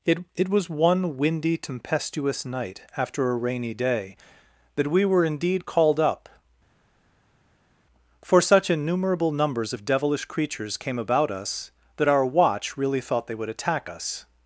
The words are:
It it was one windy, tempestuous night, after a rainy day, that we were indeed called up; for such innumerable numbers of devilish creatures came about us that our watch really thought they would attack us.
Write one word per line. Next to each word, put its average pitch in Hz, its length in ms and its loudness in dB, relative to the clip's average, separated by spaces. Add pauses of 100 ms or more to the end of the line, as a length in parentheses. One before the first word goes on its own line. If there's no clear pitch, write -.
It 175 160 2 (160)
it 185 140 -2
was 190 180 2
one 170 500 2
windy, 160 400 0
tempestuous 139 840 -4
night, 123 380 -8 (160)
after 131 320 -2
a 123 60 0
rainy 120 400 -4
day, 110 420 -2 (580)
that 143 120 0
we 180 180 4
were 190 180 4
indeed 170 440 -2
called 156 340 4
up; 143 300 -2 (1900)
for 180 220 6
such 196 260 6
innumerable 170 600 0
numbers 143 420 0
of 104 140 -8
devilish 143 400 0
creatures 110 500 -6
came 127 220 -6
about 123 320 0
us - 420 -8 (240)
that 147 140 2
our 139 160 4
watch 131 500 2
really 139 240 0
thought 120 280 -4
they 113 80 -6
would 107 120 -6
attack 143 420 -4
us. - 380 -10 (200)